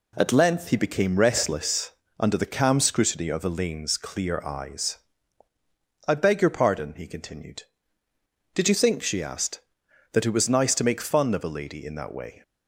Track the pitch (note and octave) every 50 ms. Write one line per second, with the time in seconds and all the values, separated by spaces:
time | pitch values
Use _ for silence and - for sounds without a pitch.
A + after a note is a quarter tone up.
0 | _ _ _ - F3 - A#2+ C3+ E3 F3 E3+ F3 - - C3 A2 G#2+ G2 - -
1 | G2 F#2+ F#2 F#2+ A2 B2 A#2+ - - - D#2 D2+ - - - - - - _ _
2 | _ _ _ - A2 G#2+ G#2 F#2 G2+ - - - C#3 C3 C3 C#3 - - - -
3 | A2 - - - E2+ D#2+ D2 D#2+ F#2 F#2 E2+ E2 F#2 E2+ D#2+ D#2 D#2 D#2 - -
4 | - - - G2+ F#2+ F2 E2+ - - D2 C#2+ C#2+ C#2 C2+ C#2 - - - - _
5 | _ _ _ _ _ _ _ _ _ _ _ _ _ _ _ _ _ _ _ _
6 | _ - D3+ D3 - G3 G#3 - F#3+ E3 - - C3+ G#2+ F#2+ - D2+ D2 - -
7 | E2+ - - D#2+ - - D#2+ D2 - - C#2+ - - _ _ _ _ _ _ _
8 | _ _ _ _ _ _ _ _ _ _ _ - F3+ - G3+ - - A#3+ F#3 -
9 | - - - F#2 D#2+ C#2 B1+ - - - - - _ _ _ _ _ _ _ _
10 | _ _ - A2+ - A#2 G#2+ A2+ - A#2 B2+ C3 C3+ B2 - - B2 A#2 A#2 -
11 | - - - D3+ C#3 B2+ G#2 F2 F2 E2 D2+ D2+ C#2+ C#2 - D#2 C#2+ D2+ D#2 D2+
12 | C2+ G1+ - C2 A#1+ A#1 - - _ _ _ _ _